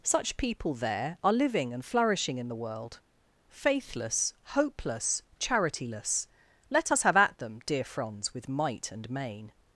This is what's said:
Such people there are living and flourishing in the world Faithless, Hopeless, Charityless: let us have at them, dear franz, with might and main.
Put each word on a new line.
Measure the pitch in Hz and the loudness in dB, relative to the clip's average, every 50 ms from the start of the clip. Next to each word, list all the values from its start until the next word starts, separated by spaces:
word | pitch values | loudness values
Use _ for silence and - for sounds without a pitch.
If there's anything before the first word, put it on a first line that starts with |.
| - | 2
Such | - - 311 285 - - | 2 2 2 0 -2 -2
people | - - 240 220 _ - 175 139 | -2 -2 -2 -2 _ -2 -4 -2
there | 117 123 113 104 101 123 151 170 - - | 0 0 0 0 0 0 -2 -4 2 2
are | 190 | 2
living | 220 240 285 277 226 175 135 120 120 | 4 4 2 2 2 0 0 0 -4
and | 127 127 | -8 -8
flourishing | - - 240 233 226 202 170 - - 131 | 0 2 2 4 4 2 2 0 -2 -2
in | 123 120 | -4 -4
the | 120 117 | -6 -6
world | 113 117 110 110 110 113 117 - - _ _ _ _ _ _ _ _ _ _ | -6 -6 -6 -6 -8 -8 -10 -12 -16 _ _ _ _ _ _ _ _ _ _
Faithless, | - - - 294 277 277 - - - - 113 110 - - - - - _ _ - - | -20 0 2 2 2 2 -2 -6 -6 -6 -4 -2 -2 -2 -2 -2 -4 _ _ 0 2
Hopeless, | 277 302 285 - - - - 226 233 - - - - - _ - _ | 2 2 2 0 -6 -4 -4 -4 -2 -2 -2 -2 -2 -4 _ -8 _
Charityless: | - - 262 220 180 156 - - 135 117 110 107 - - - - - _ _ _ _ _ _ _ _ _ | -2 0 2 2 2 0 0 -4 -6 -8 -8 -6 -4 -2 -2 -2 -4 _ _ _ _ _ _ _ _ _
let | 262 311 320 - | 2 2 4 4
us | 285 - - | 2 4 6
have | 202 170 | 6 8
at | 196 202 - - | 8 6 6 4
them, | - 127 110 110 117 - | -8 -10 -10 -10 -10 -4
dear | - 151 135 123 | -2 -2 -2 -2
franz, | - - - 123 110 107 101 101 - - | -4 -4 -4 -4 -4 -4 -6 -6 -6 -6
with | 127 - - | -6 -6 -2
might | 135 143 156 147 113 - - - | 0 0 0 0 -2 -4 -8 -10
and | - 110 110 113 | -10 -10 -8 -6
main. | 127 139 139 120 104 104 107 101 _ _ _ _ _ | -6 -4 -4 -6 -8 -10 -12 -16 _ _ _ _ _